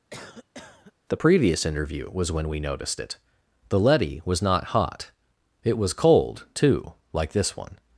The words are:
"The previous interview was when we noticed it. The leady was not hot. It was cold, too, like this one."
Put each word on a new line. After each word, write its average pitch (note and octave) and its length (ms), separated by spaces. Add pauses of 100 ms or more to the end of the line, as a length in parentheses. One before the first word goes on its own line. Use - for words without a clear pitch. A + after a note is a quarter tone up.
(1080)
"The F#2+ 60
previous B2+ 520
interview D2+ 460
was F2+ 200
when D#2 160
we D2+ 120
noticed C#2 400
it. - 180 (520)
The G2 100
leady G2 440
was F2+ 180
not F#2 240
hot. - 460 (520)
It A2+ 140
was G2 160
cold, F2+ 600
too, A#2 400 (180)
like D#2+ 200
this - 260
one." - 200 (200)